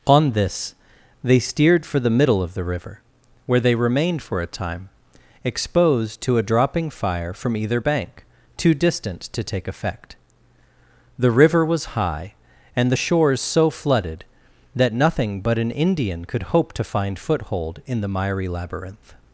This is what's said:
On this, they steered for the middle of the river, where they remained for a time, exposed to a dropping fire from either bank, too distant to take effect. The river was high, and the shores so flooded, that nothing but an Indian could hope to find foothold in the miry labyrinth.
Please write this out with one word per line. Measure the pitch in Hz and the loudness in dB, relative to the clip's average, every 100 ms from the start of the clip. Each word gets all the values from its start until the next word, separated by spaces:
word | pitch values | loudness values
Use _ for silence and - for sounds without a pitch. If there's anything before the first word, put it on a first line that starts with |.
| - | 6
On | 143 151 | 4 4
this, | 110 98 - - _ _ _ _ _ | 0 -2 -4 -12 _ _ _ _ _
they | 120 127 | 2 4
steered | - - 151 175 | 2 2 4 4
for | 147 143 | 2 -2
the | 120 | 2
middle | 117 143 101 | 4 4 2
of | 87 | 0
the | 95 | -4
river, | 87 90 - - _ _ _ _ | -6 -6 -8 -18 _ _ _ _
where | - 123 | -2 2
they | 120 | 2
remained | 117 120 127 175 165 | 2 2 0 0 -4
for | - 92 | -4 -6
a | 85 | -6
time, | - 87 85 95 _ _ - _ _ | -6 -8 -8 -12 _ _ -20 _ _
exposed | 123 - - 170 170 127 110 - | -6 -6 -2 2 2 2 -2 -6
to | - 117 | 0 0
a | |
dropping | 104 113 139 170 160 | 2 0 2 -2 -6
fire | - 98 87 85 | -6 -4 -4 -6
from | - 131 | -6 -4
either | 110 107 120 | -4 -2 -2
bank, | 147 147 87 - - _ _ - | 0 -2 -6 -14 -20 _ _ 0
too | 170 | 2
distant | 147 175 - 107 85 - | 4 0 0 -8 -10 -10
to | - | -8
take | 104 95 92 | -6 -6 -6
effect. | - 101 - - - _ _ _ _ _ _ _ _ _ - | -6 -8 -8 -20 -20 _ _ _ _ _ _ _ _ _ 0
The | 123 | 2
river | 117 156 170 | 6 6 6
was | 160 165 - - | 2 0 -2 -2
high, | 90 76 92 _ _ _ _ - | -2 -2 -10 _ _ _ _ 0
and | 123 | 2
the | |
shores | 127 - 170 151 131 | 0 2 2 4 2
so | - 160 160 | 0 2 2
flooded, | - 147 123 87 80 - _ _ _ _ | 0 0 0 0 -12 -18 _ _ _ _
that | 123 127 | 0 0
nothing | 113 156 - 110 98 | 2 0 2 -4 -2
but | 107 113 | -2 0
an | 117 | -2
Indian | 117 170 175 107 85 85 | 0 0 0 -2 -4 -6
could | - | -6
hope | 92 170 - | 0 0 0
to | - | -6
find | 107 104 98 95 | -4 -2 -2 -6
foothold | - 151 107 95 80 90 - | -4 -4 -2 -6 -6 -10 -8
in | 120 | -6
the | 101 | -4
miry | 95 98 98 92 | -2 -2 -2 -4
labyrinth. | 87 90 87 92 104 - - _ | -6 -8 -10 -10 -16 -20 -20 _